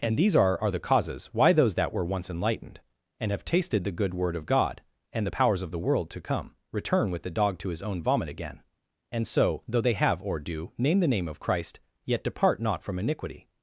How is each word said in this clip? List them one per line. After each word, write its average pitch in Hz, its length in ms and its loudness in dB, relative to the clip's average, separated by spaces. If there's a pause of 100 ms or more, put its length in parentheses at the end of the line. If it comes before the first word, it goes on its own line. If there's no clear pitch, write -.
And 110 160 0
these 180 180 4
are 95 240 4
are 104 120 0
the 87 80 -2
causes 82 520 0
why 135 220 4
those 131 220 4
that 87 180 0
were 95 120 0
once 90 260 -4
enlightened, 92 480 -2 (400)
and 107 100 -2
have 98 160 -2
tasted 139 380 0
the 95 80 -2
good 90 240 -2
word 90 200 0
of 78 120 -4
God, 107 340 0 (320)
and 107 140 0
the 95 100 -2
powers 107 260 2
of 85 120 -6
the 85 60 -4
world 95 320 0
to 90 100 -8
come, 90 340 -6 (160)
return 110 400 0
with 87 120 -4
the 92 80 -6
dog 101 280 0
to 95 100 -6
his 82 140 -4
own 98 180 -4
vomit 107 280 0
again; 78 340 -10 (480)
and 113 160 -2
so, 92 400 2
though 117 140 0
they 110 140 2
have 95 280 0
or 92 160 -2
do 78 380 -6
name 156 240 2
the 165 80 2
name 98 180 0
of 78 140 -8
Christ, 90 400 -2 (240)
yet 120 180 -2
depart 135 380 0
not 107 200 -2
from 92 160 -4
iniquity. 92 520 -6 (140)